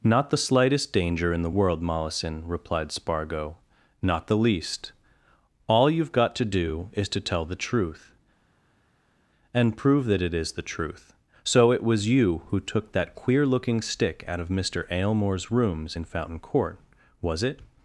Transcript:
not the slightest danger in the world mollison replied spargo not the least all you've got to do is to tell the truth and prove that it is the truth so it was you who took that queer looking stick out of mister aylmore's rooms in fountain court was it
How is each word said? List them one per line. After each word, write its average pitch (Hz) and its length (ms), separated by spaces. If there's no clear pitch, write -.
not 117 280
the 147 60
slightest 131 540
danger 85 400
in 85 120
the 85 120
world 90 280
mollison 80 640
replied 82 420
spargo 78 680
not 87 260
the 107 100
least 107 560
all 120 220
you've 160 240
got 117 220
to 120 100
do 87 480
is 98 160
to 101 100
tell 87 240
the 87 140
truth - 560
and 120 240
prove 139 300
that 98 160
it 85 120
is 80 180
the - 160
truth - 460
so 120 260
it 110 140
was 110 240
you 107 380
who 101 120
took - 320
that 90 240
queer 139 320
looking 123 340
stick - 460
out 87 140
of 85 100
mister 95 420
aylmore's 98 600
rooms 87 440
in 82 120
fountain 82 340
court 98 400
was 85 240
it 139 160